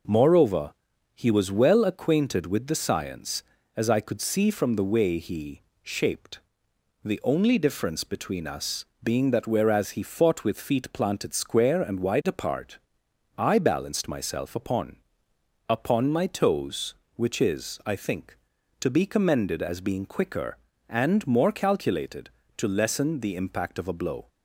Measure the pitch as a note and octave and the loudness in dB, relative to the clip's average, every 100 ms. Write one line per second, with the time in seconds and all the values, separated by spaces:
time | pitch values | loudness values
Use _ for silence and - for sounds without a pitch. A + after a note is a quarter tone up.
0 | - A2 C#3 F3 B2+ F2 D2 _ _ _ | 2 4 8 8 6 2 -4 _ _ _
1 | _ _ B2 G#2 F#2+ G2 C3+ A3 G3 - | _ _ 2 2 2 4 6 6 2 -2
2 | - D#3 C3+ F#2+ E2+ G#2 C3 D#3 - F2 | 0 2 2 -2 -2 -4 -2 -4 0 -2
3 | C#2+ B1+ - - _ _ _ - A2 G#2+ | -2 -10 -8 -10 _ _ _ -4 0 0
4 | - G#2 - F#3+ G#3 - C3 G#2+ G2 A2+ | 0 -8 -4 0 0 0 -2 0 0 2
5 | G2 E2+ - E2+ D2 C#2 _ _ - - | 2 -2 -4 -8 -8 -14 _ _ -12 -2
6 | C3 E2 - - _ _ _ _ _ _ | -2 -2 -12 -20 _ _ _ _ _ _
7 | G#2+ G#2 - D3+ A3 A#3+ D3 - F#2 D#2+ | -6 -4 0 2 2 2 0 -2 -4 -4
8 | - G2 - F#2 D#2 C#2+ - - - _ | -8 -8 -6 -6 -6 -8 -8 -8 -12 _
9 | A2+ A#2+ C3+ A#2 A2+ A2 A2 G#2 G2 - | -2 2 2 2 2 2 4 2 0 -6
10 | G2 - E3 D#3+ - - - C#3 - - | -8 2 4 4 -2 -4 -2 -2 -2 -2
11 | G#2 G2+ F2 - - A#2 B2 F3 E3+ F#2+ | -2 0 -4 -6 2 4 4 2 -2 -2
12 | F#2 A#2+ F#3+ - E2 C2 - - _ _ | 0 0 0 -4 -4 -4 -8 -20 _ _
13 | _ _ _ - A#2 G#3+ C#3+ D2 C#2 - | _ _ _ -2 2 4 4 0 -4 -8
14 | - C#2+ - D2 - - - A#2+ C#2 - | -8 -8 -6 -6 -6 -10 -4 -4 -4 -14
15 | _ _ _ _ _ _ - A2+ - A#2 | _ _ _ _ _ _ -2 -2 2 0
16 | C3+ D#3+ F#3 - C3 D2 C#2+ - - - | 2 0 -4 2 2 2 -4 -8 -10 -12
17 | _ - A#2 - A2+ C#2+ - - - G2+ | _ -4 -4 0 0 0 -8 -10 -6 -6
18 | - F#2+ - - _ _ _ _ C3+ C#3 | -4 -6 -8 -20 _ _ _ _ 0 0
19 | F#3+ A3 F#3+ C3+ F#2 E2 F2 F2+ F#2+ F#2+ | 2 2 4 2 0 -2 -4 -4 -2 -4
20 | G2 - F#2 - A#1+ - _ _ _ A#2 | -4 -4 -4 -4 -8 -10 _ _ _ -2
21 | C#3 G#3 C#3 A#2+ F3+ - G3 G3 - E2+ | 2 0 2 4 2 2 0 0 0 -2
22 | C2+ C#2 - _ _ - A2 G2 A2 - | -4 -12 -16 _ _ -6 -2 0 0 0
23 | C#3+ D#3+ A2 F2+ F#2 - F2 - F2+ E2+ | -2 -2 -4 -4 -4 -4 -6 -6 -6 -4
24 | E2+ B1+ - _ | -6 -6 -12 _